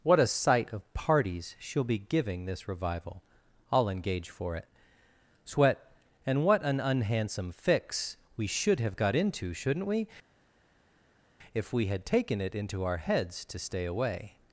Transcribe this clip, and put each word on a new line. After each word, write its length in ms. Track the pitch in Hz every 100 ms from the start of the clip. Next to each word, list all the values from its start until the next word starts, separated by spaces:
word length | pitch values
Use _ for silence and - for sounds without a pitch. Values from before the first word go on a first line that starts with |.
what 160 | 151 175
a 80 | 120
sight 460 | - - 123 -
of 200 | 107 -
parties 600 | - - 151 104 87 82 -
she'll 240 | - 147
be 140 | 123 110
giving 480 | 101 160 117 90
this 220 | 92 92 -
Revival, 560 | 90 90 85 - 95 _ _ _ _ _
I'll 180 | 127 107
engage 400 | 92 92 90 85
for 260 | - 90
it; 100 | 82 - _ _ _ _ _ _ _
sweat 340 | - - 139 - - - _ _
and 200 | - 135
what 180 | 165 214
an 160 | 143 135
unhandsome 720 | 135 131 104 113 107 - 90
fix 680 | - - 151 - - - - _ -
we 100 | 107
should 320 | - - 175
have 160 | 113
got 200 | 92 104
into, 380 | 127 202 - 92
shouldn't 340 | 85 131 147
we, 220 | 202 220 214 - _ _ _ _ _ _ _ _ _ _ _ _ -
if 180 | 113 -
we 140 | 123 98
had 200 | 98 -
taken 340 | 233 254 104
it 140 | 95
into 300 | 104 104 95
our 140 | 92 87
heads 460 | 190 202 87 - -
to 120 | -
stay 260 | - 95
away 540 | 87 92 127 90 104 - _